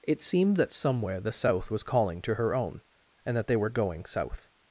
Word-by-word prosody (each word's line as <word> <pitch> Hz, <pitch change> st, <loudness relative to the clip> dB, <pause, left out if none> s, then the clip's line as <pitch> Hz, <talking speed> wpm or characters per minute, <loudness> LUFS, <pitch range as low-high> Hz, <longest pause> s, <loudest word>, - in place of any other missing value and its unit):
It 155 Hz, -, 0 dB
seemed 190 Hz, +2 st, +4 dB
that -, -, +2 dB
somewhere 110 Hz, -10 st, 0 dB
the 110 Hz, +4 st, -3 dB
South 90 Hz, -, +1 dB
was 110 Hz, -1 st, -2 dB
calling 100 Hz, -9 st, +1 dB
to 110 Hz, -, 0 dB
her 115 Hz, +1 st, 0 dB
own, 125 Hz, -3 st, -3 dB, 0.4 s
and 120 Hz, -, -2 dB
that 110 Hz, -, -2 dB
they 120 Hz, -, +3 dB
were 105 Hz, 0 st, +1 dB
going 105 Hz, -8 st, -2 dB
South. -, -, -5 dB
115 Hz, 215 wpm, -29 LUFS, 105-125 Hz, 0.4 s, seemed